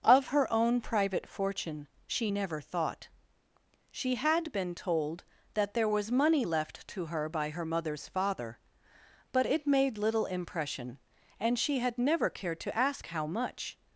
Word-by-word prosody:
Of 265 +2 +9
her 280 -1 +3
own 235 +2 +4
private 200 -5 0
fortune 165 -7 -3 0.2
she 225 -4 0
never 195 -6 -1
thought. 165 +2 -3 0.8
She 255 -1 -1
had 315 +4 +2
been 180 -4 -2
told 165 -2 -1 0.3
that 205 0 0
there 225 -2 +3
was 210 +2 0
money 290 0 +5
left 160 -5 -2
to 180 -5 -5
her 155 -1 -3
by 155 -2 -1
her 165 +2 -5
mother's 160 -2 -2
father, 185 - -2 0.7
but 255 0 +4
it 295 -1 0
made 270 -4 +4
little 220 +1 +1
impression, 150 -8 -4 0.4
and 230 +2 +2
she 280 +1 +2
had 245 0 -1
never 290 +7 +3
cared 170 -3 -5
to - - -5
ask 275 +4 +1
how 160 -2 -2
much. 225 +11 -4
200 Hz, 160 wpm, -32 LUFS, 165-250 Hz, 0.8 s, Of